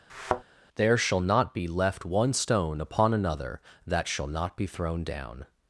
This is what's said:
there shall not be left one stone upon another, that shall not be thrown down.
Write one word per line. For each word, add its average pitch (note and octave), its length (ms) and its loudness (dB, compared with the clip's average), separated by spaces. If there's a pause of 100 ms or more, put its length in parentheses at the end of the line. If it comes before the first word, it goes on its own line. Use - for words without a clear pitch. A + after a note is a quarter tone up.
(760)
there A2 220 4
shall F#2+ 240 2
not G2+ 320 2
be F2 140 -4
left F#2 380 0
one G#2+ 280 2
stone D#2+ 480 0
upon A2 320 2
another, D#2 480 -2 (240)
that E2 220 -2
shall C#2+ 220 -4
not D#2+ 280 -4
be G2 100 -2
thrown E2+ 360 -4
down. C#2 420 -10 (240)